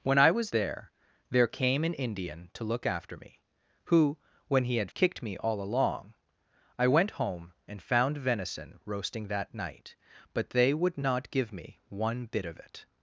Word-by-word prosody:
When 135 +1 +3
I 140 +4 +10
was 230 +2 -1
there, 105 -3 -2 0.4
there 125 -1 +5
came 130 +6 +1
an 170 +1 +1
Indian 95 - -5
to 115 - -7
look 115 +2 -3
after 85 -2 -3
me, - - -20 0.5
who 155 -3 +5 0.3
when 135 -3 +4
he 120 -1 0
had 105 -4 -1
kicked 185 -5 +2
me 105 -5 -5
all 110 -2 -1
along. 105 0 -1 0.7
I 125 - +4
went 165 +11 +5
home 90 -9 -4
and 100 -3 -11
found 125 +4 +3
venison 125 -8 -3
roasting 105 +1 -5
that 100 -1 -4
night, - - -8 0.4
but - - -2
they 125 +3 +5
would 180 +1 0
not 135 -2 -1
give 130 -5 -1
me 90 -4 -12
one 115 +4 -3
bit 110 -4 -3
of 85 -1 -8
it. - - -16
120 Hz, 180 wpm, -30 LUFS, 100-135 Hz, 0.7 s, I